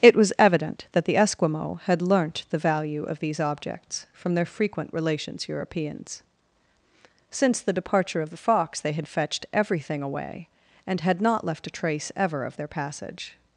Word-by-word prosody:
It 235 -1 +13
was 215 -2 +6
evident 170 -7 +5
that 175 -3 +3
the - - +2
Esquimaux 175 -6 +2
had 180 -4 +3
learnt 180 -3 +2
the 170 - 0
value 155 -1 0
of 155 - -6
these 155 0 -4
objects 150 -2 -4
from 180 - -3
their 175 0 +2
frequent 195 -4 -3
relations 160 -2 -3
Europeans; 145 - -7 1.1
since 265 -5 +2
the 200 - 0
departure 185 -2 +1
of 155 0 -6
the 170 - -13
Fox 170 -2 +2
they 150 0 -2
had 155 -1 -5
fetched 150 -3 -2
everything 170 -9 0
away, 165 +5 -7 0.4
and 185 -2 -1
had 185 +2 +2
not 225 -1 +3
left 160 -1 -5
a - - -8
trace 155 -3 -3
ever 155 -10 0
of - - -9
their 150 - -7
passage. 145 - -8
165 Hz, 175 wpm, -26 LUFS, 150-190 Hz, 1.1 s, It